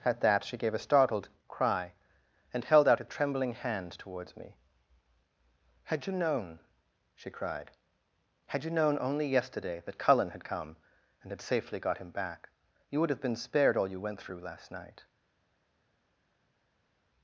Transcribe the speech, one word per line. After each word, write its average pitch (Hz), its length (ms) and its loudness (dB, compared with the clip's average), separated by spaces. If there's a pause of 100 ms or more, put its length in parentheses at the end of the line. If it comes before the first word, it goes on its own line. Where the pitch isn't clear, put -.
At 123 180 0
that 104 220 4
she - 140 -8
gave 113 160 0
a 107 60 -2
startled 123 500 2 (180)
cry, 95 460 -2 (580)
and 123 140 -4
held 151 220 8
out 123 140 6
a 131 100 -12
trembling 135 420 -2
hand 101 480 -6
towards 90 380 -10
me. 85 180 -16 (1300)
"Had - 220 -2
you 196 60 -2
known," 139 480 -2 (560)
she - 140 -10
cried, 78 420 -8 (760)
"had 135 160 -4
you 160 80 -6
known 156 300 2
only 143 260 -2
yesterday 98 600 0
that - 120 -10
Cullen 120 320 6
had - 140 -14
come 80 340 -6 (460)
and 101 80 -12
had 98 100 -8
safely 110 380 -2
got 92 180 -2
him 90 140 -12
back, 92 400 -8 (400)
you 143 100 0
would 165 80 2
have 135 140 -2
been 120 140 0
spared 135 380 2
all 98 140 2
you 95 100 -6
went 104 220 -6
through 90 200 -10
last 85 300 -12
night!" 87 340 -14 (2250)